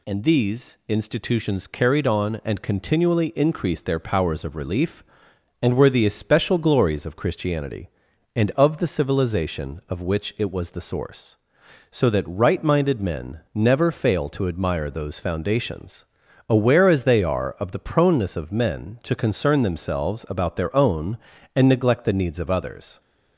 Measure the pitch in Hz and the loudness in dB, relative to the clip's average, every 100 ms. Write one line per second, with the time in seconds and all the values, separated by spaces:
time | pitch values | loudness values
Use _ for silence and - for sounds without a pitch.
0 | - 101 127 160 101 117 - - - 107 | -6 -2 2 2 2 -4 -10 -18 -4 -2
1 | - 113 - 117 - 95 - - 123 147 | -2 -8 -2 -2 0 -4 -6 0 0 2
2 | 139 107 104 110 - 101 - 101 - 156 | 0 0 -2 -4 -4 -4 -2 -4 0 2
3 | 170 170 165 - 151 156 95 82 - 82 | 2 2 -2 0 0 0 -4 -2 -2 -4
4 | - 98 90 78 80 76 69 104 170 - | -2 0 0 -2 -6 -8 -4 -2 -2 -6
5 | _ _ _ _ _ _ 123 123 139 127 | _ _ _ _ _ _ 0 6 6 6
6 | 104 - - 156 - 180 156 139 90 76 | 2 0 2 2 4 0 4 4 2 0
7 | 78 - 90 - 92 82 69 52 - _ | -6 -6 -6 -4 -4 -4 -6 -10 -14 _
8 | _ _ _ - 107 - 147 156 170 - | _ _ _ -2 0 4 2 2 -4 -2
9 | 135 135 127 104 78 - 67 76 _ 87 | 0 0 0 0 -2 -6 -8 -10 _ -6
10 | 90 101 - - 104 92 85 87 - 82 | -2 -2 -4 -4 -4 -2 -6 -8 -8 -8
11 | - - - - _ _ _ - _ - | -8 -14 -20 -20 _ _ _ -20 _ 0
12 | 123 101 - 90 123 185 156 147 139 120 | 2 2 -2 2 2 2 2 2 2 0
13 | 95 69 62 78 _ 107 110 135 170 - | -2 -4 -8 -14 _ 0 2 4 0 0
14 | 131 90 73 - 92 85 95 87 73 76 | 0 0 -2 -4 -4 -2 -2 -2 -4 -6
15 | 76 - 92 82 80 113 - - - - | -8 -6 -6 -4 -2 -2 -4 -12 -14 -18
16 | _ _ _ _ - 110 107 156 190 151 | _ _ _ _ 2 4 6 6 6 4
17 | 131 117 85 65 67 - 95 95 - - | 4 4 2 -2 -4 -6 -8 -8 -4 2
18 | 180 156 95 95 78 107 113 67 71 117 | 4 2 0 -4 -4 -2 -2 -4 -10 -14
19 | - 123 113 98 143 147 110 82 - 73 | -6 -2 0 0 2 2 2 -2 -4 -2
20 | 78 110 - 95 87 - 90 139 135 80 | -2 -4 -6 -4 -2 -2 0 2 2 0
21 | 80 120 - - _ - 131 127 127 113 | -4 -8 -12 -20 _ 2 4 4 2 0
22 | - 95 90 78 78 92 65 50 - - | 0 0 -2 -4 -2 -2 -4 -14 -18 -20
23 | _ _ _ | _ _ _